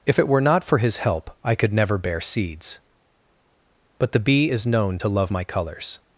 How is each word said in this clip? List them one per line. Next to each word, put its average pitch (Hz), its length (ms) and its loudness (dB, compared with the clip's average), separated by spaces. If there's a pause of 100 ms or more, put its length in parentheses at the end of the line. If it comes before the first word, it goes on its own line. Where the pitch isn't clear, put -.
If 143 120 2
it 160 100 2
were 135 140 4
not 151 220 2
for 135 160 2
his 113 180 0
help 85 320 -2 (140)
I 117 100 0
could 107 200 0
never 107 260 2
bear 87 220 -4
seeds. 85 580 -4 (1200)
But 127 120 0
the - 80 2
bee 139 320 2
is 120 180 -2
known 104 300 0
to 107 120 -2
love 98 240 0
my 90 140 -2
colours. - 560 -6 (180)